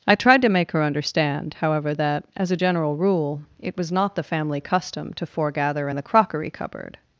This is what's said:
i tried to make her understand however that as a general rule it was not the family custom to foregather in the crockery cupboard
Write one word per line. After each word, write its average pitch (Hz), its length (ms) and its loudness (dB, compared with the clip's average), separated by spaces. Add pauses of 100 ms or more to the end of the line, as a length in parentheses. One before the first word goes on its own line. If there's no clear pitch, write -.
i 202 80 6
tried 254 260 6
to 247 80 4
make 180 220 2
her 160 100 2
understand 147 760 -2
however 151 340 0
that 147 300 0 (120)
as 180 140 -2
a 180 80 0
general 165 400 0
rule 151 460 0 (180)
it - 160 -8
was 170 160 -4
not 190 240 0
the 156 80 -2
family 151 380 -2
custom - 520 -4
to - 120 -6
foregather 147 640 -2
in 139 80 -4
the 143 80 -6
crockery 190 480 2
cupboard - 480 -12 (220)